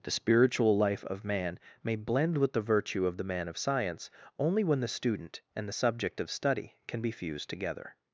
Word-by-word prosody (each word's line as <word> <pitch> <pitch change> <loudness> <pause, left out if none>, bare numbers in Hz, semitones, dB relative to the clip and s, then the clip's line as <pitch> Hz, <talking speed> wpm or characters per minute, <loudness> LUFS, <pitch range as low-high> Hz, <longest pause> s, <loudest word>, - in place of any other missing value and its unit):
The - - -6
spiritual 115 -2 +5
life 100 -1 +2
of 95 +1 -6
man 95 -4 -2 0.2
may 115 - 0
blend 130 +10 +1
with 135 -1 +3
the 115 - +2
virtue 105 -3 +1
of 90 -1 -1
the - - -3
man 90 -2 -3
of 85 - -9
science 125 -12 -1 0.3
only 175 +10 +3
when 150 -7 +3
the 120 - -1
student 110 -6 -3
and 105 -1 -5
the - - -6
subject 120 -2 0
of - - -3
study - - -1
can 115 - -5
be 115 -1 -1
fused 80 -9 -7
together. - - -6
110 Hz, 205 wpm, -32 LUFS, 95-125 Hz, 0.3 s, spiritual